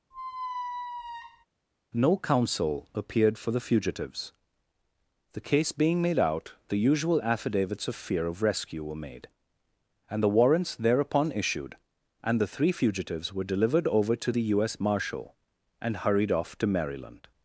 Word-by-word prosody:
No 140 +11 +4
counsel 115 - 0
appeared 110 -1 +2
for 110 +2 -4
the 125 +1 0
fugitives. 115 -3 -2 1.0
The - - -8
case 150 +2 +2
being 165 +3 +2
made 175 -1 +1
out, 80 +1 +1 0.2
the 100 - 0
usual 155 +7 +3
affidavits 110 -4 -1
of - - -3
fear 80 - -3
of 85 +4 -5
rescue 95 -7 -1
were 75 0 -7
made, 70 -6 -12 0.8
and 105 +1 -3
the 105 0 +3
warrants 155 +10 +5
thereupon 140 +6 +2
issued, 85 - -3 0.5
and 115 0 +1
the 105 - +2
three 150 - +1
fugitives 95 - -2
were 95 -1 -4
delivered 110 - +2
over 110 +2 +3
to 120 +1 -2
the 120 0 +1
U 105 +1 +3
S. 110 - -3
Marshal, 105 0 -2 0.5
and 115 -2 -3
hurried 100 +3 +2
off 80 0 -1
to 110 - +1
Maryland. 70 -9 -4
110 Hz, 145 wpm, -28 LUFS, 95-125 Hz, 1.0 s, warrants